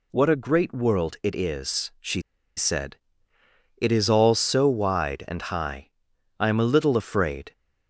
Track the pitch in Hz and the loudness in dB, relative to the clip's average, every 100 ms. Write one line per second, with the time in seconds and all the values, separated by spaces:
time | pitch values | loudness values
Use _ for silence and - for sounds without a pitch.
0 | _ 117 147 147 117 165 180 123 120 98 | _ 0 2 2 2 0 0 0 2 2
1 | 82 - 104 - 90 71 65 - - _ | 0 -2 -4 -2 -4 -4 -6 -6 -8 _
2 | - 95 - _ _ - - 80 69 - | -6 -6 -6 _ _ -6 -4 -2 -6 -14
3 | _ _ _ _ _ _ _ _ 117 113 | _ _ _ _ _ _ _ _ 0 2
4 | 101 107 113 113 - 131 143 117 98 92 | 4 6 6 4 0 2 2 2 0 0
5 | 76 69 - 87 - 90 76 67 - _ | -2 -6 -8 -8 -6 -6 -6 -8 -16 _
6 | _ _ _ _ 110 110 117 147 151 117 | _ _ _ _ 0 2 4 2 4 0
7 | - 104 82 69 - _ _ _ | 0 0 0 -2 -14 _ _ _